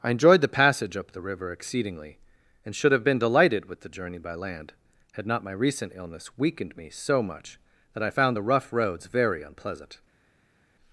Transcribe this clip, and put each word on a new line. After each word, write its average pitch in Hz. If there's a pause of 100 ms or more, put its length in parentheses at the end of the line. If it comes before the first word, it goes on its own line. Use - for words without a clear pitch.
I 120
enjoyed 156
the 139
passage 123
up 92
the 92
river 92
exceedingly, 87 (480)
and 104
should 147
have 127
been 131
delighted 117
with 90
the 82
journey 90
by 85
land 85 (400)
had 101
not 113
my 98
recent 110
illness 87
weakened 127
me 80
so 135
much 90 (340)
that 110
I 107
found 127
the 104
rough 123
roads 104
very 104
unpleasant. 73 (920)